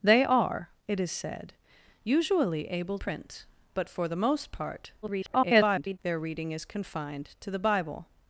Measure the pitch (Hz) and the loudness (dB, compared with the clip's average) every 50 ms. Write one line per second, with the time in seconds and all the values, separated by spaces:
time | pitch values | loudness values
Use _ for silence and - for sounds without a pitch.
0 | - 196 220 247 269 - 254 247 - - - - 170 - - _ _ - 208 185 | 8 8 6 6 6 4 4 4 4 2 -2 -6 -8 -10 -20 _ _ -4 -2 -2
1 | 185 170 - - - 151 - - - - - _ _ _ - - - _ _ _ | -2 -4 -4 -6 -6 -8 -8 -8 -12 -16 -18 _ _ _ -20 -20 -20 _ _ _
2 | _ 208 262 330 330 - 392 359 269 185 160 151 - - 180 175 175 175 202 196 | _ 2 2 2 4 4 2 2 4 2 0 -2 -4 -4 -4 -4 -4 -4 -4 -4
3 | - 202 160 - - - - - - - _ _ _ _ _ 185 170 - - - | -4 -6 -6 -6 -10 -14 -18 -18 -18 -20 _ _ _ _ _ -4 -4 -4 -4 -4
4 | 175 165 165 175 208 247 302 294 - - - - 156 147 - - - - - - | -2 -2 0 0 2 2 2 0 -2 -10 -8 -8 -6 -8 -8 -10 -14 -20 -16 -10
5 | - 208 202 190 190 - - 262 262 262 247 214 208 208 202 170 - 196 190 - | -8 -6 -4 -4 -4 0 2 2 4 6 6 6 6 6 2 0 -2 -4 -8 -4
6 | - 180 170 160 156 160 160 156 160 160 160 160 - - - 202 196 - - 160 | -4 -2 -2 -2 -4 -4 -6 -4 -6 -6 -6 -6 -8 -8 -8 -8 -8 -4 -6 -6
7 | 147 143 147 143 143 - - _ - 202 190 190 190 220 208 196 170 156 143 - | -6 -4 -8 -8 -10 -12 -14 _ -8 -6 -6 0 2 2 2 2 0 -4 -8 -10
8 | 165 _ _ _ _ | -12 _ _ _ _